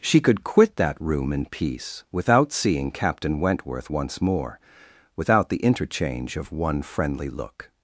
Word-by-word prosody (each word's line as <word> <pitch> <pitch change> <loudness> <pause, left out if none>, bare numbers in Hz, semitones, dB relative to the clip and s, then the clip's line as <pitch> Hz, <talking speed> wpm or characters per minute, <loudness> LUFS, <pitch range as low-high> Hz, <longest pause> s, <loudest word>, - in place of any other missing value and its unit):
She 160 - +6
could 125 -9 +3
quit 215 0 +5
that - - 0
room 75 -3 -2
in 70 0 -3
peace 60 - -6
without 120 +10 +4
seeing 70 - 0
Captain 75 -1 -2
Wentworth 75 -9 -2
once 75 -1 -5
more, 95 0 -1 0.6
without - - +3
the - - -1
interchange 65 - -1
of - - -9
one 80 -2 -2
friendly 70 -1 -4
look. - - -11
75 Hz, 155 wpm, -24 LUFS, 70-105 Hz, 0.6 s, She